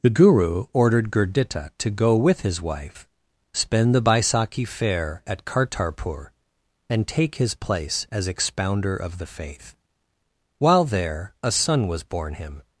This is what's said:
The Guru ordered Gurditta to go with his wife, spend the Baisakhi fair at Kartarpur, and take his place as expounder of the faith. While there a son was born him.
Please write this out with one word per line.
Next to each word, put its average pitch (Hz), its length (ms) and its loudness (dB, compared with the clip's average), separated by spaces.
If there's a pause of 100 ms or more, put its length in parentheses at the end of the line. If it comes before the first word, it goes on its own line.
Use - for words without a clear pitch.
The 123 60 6
Guru 107 640 6
ordered 117 380 2
Gurditta 98 640 -2
to 113 140 -4
go 113 240 2
with 147 260 2
his 87 180 -4
wife, 76 480 -10 (460)
spend 117 400 2
the 127 80 4
Baisakhi 113 680 2
fair 85 600 -4
at - 180 -8
Kartarpur, 82 840 -4 (600)
and 110 180 0
take 156 280 -2
his 120 180 0
place - 580 -6
as 98 160 -4
expounder 98 720 -4
of 87 220 -10
the 85 80 -10
faith. - 480 -16 (840)
While 175 280 4
there 90 580 -4
a 117 80 0
son 139 360 0
was 82 140 -4
born 78 320 -8
him. 73 300 -14 (160)